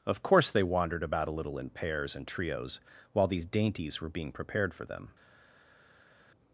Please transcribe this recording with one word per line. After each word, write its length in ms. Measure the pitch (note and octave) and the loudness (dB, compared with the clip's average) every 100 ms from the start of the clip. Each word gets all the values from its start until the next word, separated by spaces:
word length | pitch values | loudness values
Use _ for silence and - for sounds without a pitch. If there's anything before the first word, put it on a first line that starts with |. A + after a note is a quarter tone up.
Of 180 | - G2+ | -2 -2
course 280 | - F#3+ C#3 | 6 8 8
they 120 | G#2+ | 4
wandered 400 | F#2 F2+ E2+ E2+ | 4 2 2 0
about 260 | D#2+ D#2+ D#2 | 0 0 0
a 40 | |
little 260 | D#2+ D2 C#2 | -2 -4 -6
in 120 | C2 | -8
pairs 460 | - F2 D2+ C#2+ C#2 | -6 -4 -2 -4 -6
and 100 | C#2 | -8
trios 540 | - E2 B1+ C2 - - - - | -6 -4 -4 -6 -8 -10 -20 -2
while 160 | G#2 F#2+ | 2 2
these 180 | F#2 E2 | 2 0
dainties 540 | G#2+ G#2+ - D#2 - | 0 0 0 -6 -6
were 80 | D#2+ | -6
being 240 | F2 D2 | -6 -8
prepared 420 | - - G#2+ F#2+ | -8 -4 -2 -2
for 120 | - - | -4 -12
them. 240 | G1+ G1+ - - - - - - - - - - - - _ _ | -10 -12 -20 -20 -20 -20 -20 -20 -20 -20 -20 -20 -20 -20 _ _